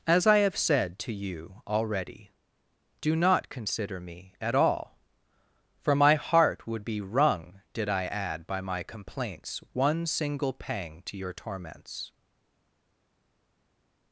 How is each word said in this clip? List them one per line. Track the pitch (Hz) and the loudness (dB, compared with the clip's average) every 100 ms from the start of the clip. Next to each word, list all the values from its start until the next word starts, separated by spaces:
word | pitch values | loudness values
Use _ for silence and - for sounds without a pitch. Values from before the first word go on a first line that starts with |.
| - | 4
As | 175 | 4
I | 214 214 | 6 6
have | 202 - | 4 0
said | - 135 92 90 | 2 2 2 -4
to | - | -6
you | 104 98 85 85 98 - | -4 -4 -4 -8 -14 -2
already, | 107 110 98 92 - - _ _ _ _ _ _ _ | 0 0 -2 -4 -10 -18 _ _ _ _ _ _ _
do | 151 | 0
not | 160 175 180 - | 2 4 4 0
consider | 127 107 - 101 92 | -8 -4 -4 -4 -6
me | 90 87 95 _ | -8 -12 -16 _
at | 110 | 0
all, | 127 156 85 - _ _ _ _ _ _ _ _ _ | 4 4 2 -6 _ _ _ _ _ _ _ _ _
for | - | 0
my | 143 143 | 6 6
heart | 151 - 165 - 90 | 6 4 4 4 0
would | - 113 | -6 -4
be | 104 107 | -2 -4
wrung | 98 117 147 92 87 95 _ | -2 2 4 2 -6 -20 _
did | - 104 | -4 0
I | 95 | 0
add | 92 104 95 80 85 | -2 -4 -4 -4 -4
by | 95 | -4
my | 95 92 | -2 -4
complaints | 85 107 - - 117 85 - - - | -6 -10 -10 -6 -6 -6 -10 -12 -8
one | 123 139 165 165 | 0 2 2 -2
single | - 147 143 139 | -2 -2 0 -2
pang | - - 113 82 82 - | -2 -6 -4 -6 -10 -10
to | 98 | -6
your | 95 | -6
torments. | - 117 95 82 - - - - _ _ _ _ _ _ _ _ _ _ _ _ _ _ _ _ _ _ _ _ | -6 -8 -6 -8 -12 -14 -12 -12 _ _ _ _ _ _ _ _ _ _ _ _ _ _ _ _ _ _ _ _